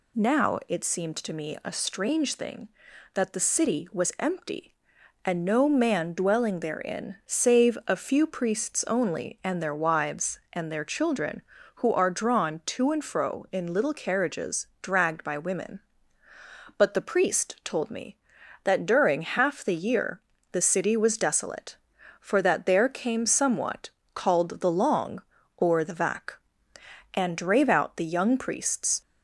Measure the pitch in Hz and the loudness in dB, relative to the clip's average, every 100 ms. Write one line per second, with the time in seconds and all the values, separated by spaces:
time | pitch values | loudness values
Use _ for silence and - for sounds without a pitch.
0 | _ 226 214 294 202 92 - 170 - - | _ 0 2 4 2 0 -4 -4 -2 -4
1 | 165 156 - 160 151 - - - - - | -4 -6 -8 -8 -8 -8 -8 -6 -6 -4
2 | 208 320 262 - - - 208 _ - - | -2 0 -2 -4 -8 -10 -16 _ -20 -20
3 | - - 185 180 - - 311 151 - 170 | -8 -2 -2 0 0 2 2 0 -4 -2
4 | 175 - 285 370 - - - _ _ _ | -2 0 -2 -2 -6 -10 -10 _ _ _
5 | - _ - 180 175 226 294 285 233 190 | -20 _ -4 -2 2 2 4 4 4 2
6 | 165 170 190 226 226 180 160 - - - | -2 0 2 2 2 -2 -4 -6 -6 -8
7 | - 190 - - 247 240 240 226 - 190 | -8 -14 -6 0 6 6 6 2 -2 -2
8 | - 277 311 - 233 214 - - - 233 | 2 2 2 0 -2 -2 -2 -4 -2 0
9 | 233 160 - - 190 175 156 151 160 160 | 0 -2 -6 -8 -4 -2 -4 0 2 2
10 | 147 - - - _ 180 160 156 151 - | 0 -4 -6 -8 _ -6 -4 -6 -6 -2
11 | 330 269 151 - _ - - - 240 - | 0 0 -4 -6 _ -20 -20 -2 2 4
12 | 185 175 220 240 160 160 - - 262 311 | 2 0 0 2 0 -4 -8 0 0 0
13 | - 165 139 - - 185 175 175 277 302 | -2 -2 -2 -4 -6 -6 -2 -2 -2 -4
14 | - 190 170 - 82 - - _ - 190 | -4 -2 -2 -4 -6 -6 -8 _ -2 0
15 | 170 160 - 147 170 185 - 196 _ _ | 0 -2 -6 -6 -4 -6 -8 -14 _ _
16 | _ _ _ - - - - _ 202 196 | _ _ _ -20 -20 -20 -20 _ 4 4
17 | - 359 240 - - - - 170 - - | -2 0 2 0 -4 -10 -4 -4 -4 -8
18 | - - _ - - - - 190 175 247 | -14 -20 _ -20 -20 -6 0 0 2 4
19 | 233 143 165 - 277 - - 165 196 254 | 4 2 -2 0 0 0 -4 -2 0 0
20 | - 180 _ _ _ 185 - 196 190 226 | -2 -8 _ _ _ -2 0 2 2 2
21 | 220 - 160 - - - - - _ _ | 2 2 0 0 -4 -10 -14 -20 _ _
22 | - - - 196 185 160 - 185 262 - | -20 -20 0 2 4 2 4 4 4 -2
23 | 240 226 233 - 277 185 104 - - _ | -4 -2 0 2 2 2 -2 -8 -14 _
24 | _ - 202 175 175 170 185 170 269 196 | _ -2 2 4 2 0 0 2 2 2
25 | - - _ _ _ _ 175 165 160 165 | -2 -10 _ _ _ _ 2 2 0 -2
26 | 170 - - - _ _ _ - - - | -2 -2 -10 -16 _ _ _ -20 -20 -20
27 | _ - 180 165 175 226 269 160 - - | _ -2 -2 -2 2 4 6 4 2 -4
28 | 165 175 202 254 - - - - - - | -4 0 2 2 0 -4 -4 -4 -2 -4
29 | _ _ | _ _